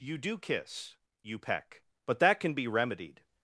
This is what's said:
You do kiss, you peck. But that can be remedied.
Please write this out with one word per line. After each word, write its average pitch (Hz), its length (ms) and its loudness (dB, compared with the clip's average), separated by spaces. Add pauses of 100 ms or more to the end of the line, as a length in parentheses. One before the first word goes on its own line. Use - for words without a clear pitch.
You 151 140 -4
do 185 220 -4
kiss, - 560 -4 (260)
you 107 160 -8
peck. - 460 -4 (240)
But 123 140 0
that 190 200 6
can 160 140 0
be 131 140 -4
remedied. 107 520 -2 (240)